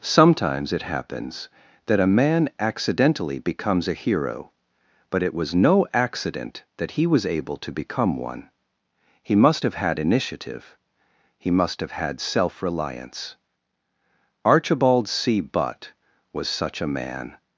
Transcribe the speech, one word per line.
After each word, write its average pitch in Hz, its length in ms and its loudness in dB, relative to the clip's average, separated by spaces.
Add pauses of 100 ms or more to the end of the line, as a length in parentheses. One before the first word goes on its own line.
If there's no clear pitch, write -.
Sometimes 87 720 4
it 85 80 -2
happens 64 640 -8 (380)
that 104 140 2
a 92 80 4
man 143 420 4 (100)
accidentally 107 800 0
becomes 90 480 0
a 90 60 -2
hero, 71 580 -4 (580)
but 90 140 0
it 90 100 -2
was 80 220 -4
no 156 380 4
accident 85 720 -4 (140)
that 82 140 -6
he 160 160 -2
was 135 180 2
able 78 320 -4
to - 140 -12
become 76 460 -2
one. 62 320 -10 (760)
He 107 120 0
must 135 300 4
have - 120 0
had 82 240 -2
initiative 78 760 -4 (640)
he 90 120 -2
must 90 300 2
have 82 120 -6
had 73 280 -6
self - 420 -2
reliance. 71 760 -8 (1080)
Archibald 127 640 4
C. 110 320 0
Butt 69 520 -4 (380)
was 73 160 -6
such - 340 -6
a 82 60 -4
man. 64 520 -8 (180)